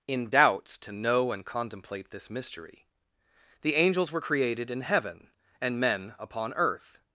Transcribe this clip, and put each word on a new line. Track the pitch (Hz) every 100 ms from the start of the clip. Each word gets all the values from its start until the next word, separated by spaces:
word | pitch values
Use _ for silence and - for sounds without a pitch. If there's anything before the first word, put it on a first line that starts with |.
| -
In | 131 117
doubts | 131 143 98 - -
to | -
know | 104 117 123 127
and | 101 -
contemplate | 120 120 101 - 101 95
this | 98 -
mystery, | 113 127 - 80 - _ _ _ _ _ _ _ _
the | 156 147
angels | 180 180 165
were | 160
created | - 143 123 117 120
in | 131
heaven | 127 196 107 82 - _ _ _
and | 123 120
men | 127 101 98 -
upon | 107 113 110
earth. | - 160 82 - - _